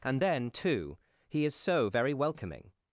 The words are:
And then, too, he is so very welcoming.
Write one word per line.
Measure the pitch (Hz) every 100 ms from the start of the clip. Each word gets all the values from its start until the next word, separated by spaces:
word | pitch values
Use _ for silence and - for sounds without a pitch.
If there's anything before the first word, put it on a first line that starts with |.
And | 131 131
then, | 190 147 120
too, | - 185 120 73 73 _ _ _
he | 151
is | 147
so | - - 170 107
very | 117 127
welcoming. | 139 147 156 92 64 - _ _